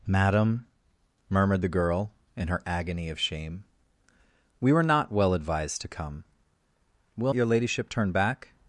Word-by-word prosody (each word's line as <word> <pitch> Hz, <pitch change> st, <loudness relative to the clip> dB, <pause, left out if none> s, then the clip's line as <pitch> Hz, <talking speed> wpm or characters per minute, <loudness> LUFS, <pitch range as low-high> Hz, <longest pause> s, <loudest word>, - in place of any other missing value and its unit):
"Madam," 105 Hz, +4 st, +3 dB, 0.6 s
murmured 95 Hz, -1 st, +3 dB
the 95 Hz, -, 0 dB
girl, 90 Hz, +4 st, 0 dB, 0.2 s
in 90 Hz, -, -5 dB
her 90 Hz, +1 st, -2 dB
agony 85 Hz, -1 st, -4 dB
of 80 Hz, -1 st, -9 dB
shame, 80 Hz, +4 st, -3 dB, 1.0 s
"we 130 Hz, +3 st, +5 dB
were 165 Hz, +1 st, +5 dB
not 150 Hz, -5 st, +3 dB
well 100 Hz, -3 st, +3 dB
advised 80 Hz, -3 st, -3 dB
to -, -, -8 dB
come. 75 Hz, -1 st, -10 dB, 0.9 s
Will 130 Hz, +4 st, +1 dB
your 120 Hz, -2 st, +2 dB
ladyship 115 Hz, +1 st, +1 dB
turn 105 Hz, -5 st, -1 dB
back?" -, -, 0 dB
95 Hz, 145 wpm, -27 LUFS, 85-110 Hz, 1.0 s, we